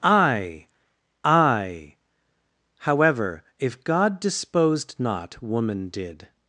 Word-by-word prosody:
I 110 - +3 0.6
I 100 - +3 0.9
However, 145 - +1 0.2
if 130 -1 -5
God 190 +5 +1
disposed 165 -6 0
not, 100 -9 -5
woman 110 -5 -4
did. 90 -4 -11
120 Hz, 85 wpm, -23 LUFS, -, 0.9 s, I